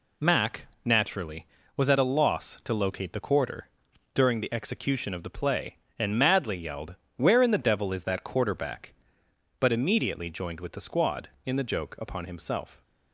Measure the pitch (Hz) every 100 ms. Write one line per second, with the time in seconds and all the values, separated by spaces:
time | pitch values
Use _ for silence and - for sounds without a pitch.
0 | _ _ 160 156 110 - - _ 117 113
1 | 104 98 80 80 - _ _ - 135 135
2 | 127 143 135 82 - - - 110 98 -
3 | 90 104 - 143 127 - - _ _ _
4 | _ - 127 117 104 117 - - - 135
5 | - 90 82 - 143 107 67 _ _ -
6 | 104 107 147 190 123 92 82 71 78 92
7 | _ - 143 240 247 202 117 104 101 92
8 | - 92 - 131 113 92 71 55 - _
9 | _ _ _ _ _ _ 127 117 147 220
10 | 117 85 85 - 90 82 87 - - 170
11 | 143 71 - _ - 131 123 90 73 -
12 | - 90 85 87 - 110 - - _ _
13 | _